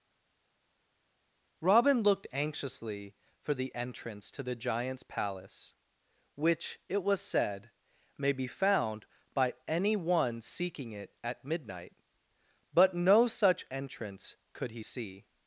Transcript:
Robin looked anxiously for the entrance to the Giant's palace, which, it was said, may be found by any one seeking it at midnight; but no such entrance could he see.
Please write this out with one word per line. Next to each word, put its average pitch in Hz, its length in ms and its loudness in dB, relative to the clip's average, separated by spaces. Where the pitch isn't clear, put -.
Robin 226 420 6
looked 196 280 4
anxiously 123 840 -4
for 151 120 -2
the 131 200 -2
entrance 120 580 -6
to - 120 -8
the 123 120 -2
Giant's 120 480 -2
palace, 98 720 -6
which, 160 520 0
it 190 160 0
was 196 160 2
said, 107 520 -2
may 139 140 2
be 131 160 -2
found 123 580 0
by 131 200 2
any 190 280 2
one 160 460 2
seeking 156 500 -4
it 101 320 -10
at 123 220 -6
midnight; 107 500 -6
but 185 220 6
no 185 320 6
such 190 460 2
entrance 120 640 -8
could 120 200 -6
he 113 100 -8
see. 104 460 -4